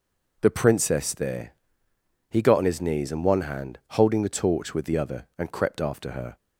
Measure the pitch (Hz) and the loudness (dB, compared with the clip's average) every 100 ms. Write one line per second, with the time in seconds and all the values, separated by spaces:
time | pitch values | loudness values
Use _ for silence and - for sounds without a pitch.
0 | _ _ _ _ 107 - 120 107 - 80 | _ _ _ _ 0 4 4 4 0 -2
1 | - - 67 62 57 _ _ _ _ _ | -2 -6 -6 -6 -10 _ _ _ _ _
2 | _ _ _ 117 117 104 92 82 87 76 | _ _ _ 2 4 4 4 0 -2 -2
3 | 69 80 90 95 76 67 67 - _ - | -4 0 2 2 0 -8 -10 -14 _ 2
4 | 110 110 101 - 98 82 - 80 76 80 | 4 4 -2 -2 0 0 -2 -6 -2 -2
5 | 67 64 - - 85 - - - 76 69 | -2 -8 -12 -10 -8 -2 -4 -2 -6 -6
6 | 71 64 62 - _ | -10 -10 -10 -14 _